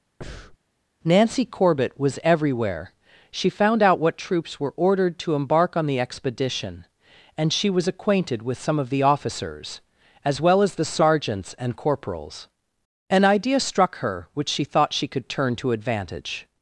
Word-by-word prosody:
Nancy 220 +9 +4
Corbett 165 - +1
was 140 -3 -1
everywhere, 135 - 0 0.4
she 185 - 0
found 210 +4 +2
out 180 -5 +7
what 165 +2 +1
troops 170 -7 -4
were 140 -3 -4
ordered 180 -1 +1
to 165 - -2
embark 155 +5 +2
on 160 - 0
the 135 -3 -1
expedition, 125 -7 -5 0.5
and 155 0 +1
she 205 - +2
was 180 -1 0
acquainted 180 - -1
with 125 +1 -5
some 155 -1 -1
of 135 -4 -3
the 140 0 0
officers, 120 - -1 0.5
as 140 0 -1
well 180 +3 +6
as 200 - +2
the 160 - -2
sergeants 150 - +1
and 125 -2 -6
corporals; 145 -4 -5 0.6
an 190 0 +5
idea 210 +8 +4
struck 185 -6 +1
her 85 -2 -5
which 150 0 -4
she 150 - 0
thought 150 +1 +2
she 150 - 0
could 135 - -7
turn 130 -4 -1
to 125 +2 -4
advantage. 110 -4 -5
150 Hz, 160 wpm, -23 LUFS, 125-180 Hz, 0.6 s, out